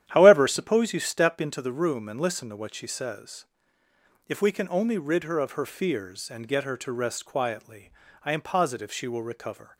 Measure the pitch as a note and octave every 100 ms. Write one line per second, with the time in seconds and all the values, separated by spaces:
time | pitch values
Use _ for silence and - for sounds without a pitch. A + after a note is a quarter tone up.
0 | _ D#3 G3 E3+ C3 - - A3+ A3+ E3+
1 | - - E3+ - D3+ C#3+ B2+ B2+ E3+ B2+
2 | G#2 A2+ F3 F3 A#2+ G#2 G#2+ - A#2 -
3 | C3 G2+ G2+ - - _ _ _ _ _
4 | _ _ - - G3+ F#3+ F#3 F3+ A3+ G#3+
5 | C#3+ E3+ D3+ E3 C3 - C3+ - F#3 B2
6 | F#2+ F#2+ - A#2+ A#2 C#3 C3+ B2+ - B2
7 | A#2+ - - C#3+ B2 A2 - A2 G2 -
8 | - - D3 D#3 - F#3 D#3+ A#2+ G#2 -
9 | B2+ A#2+ A#2 A2+ A2+ G2+ -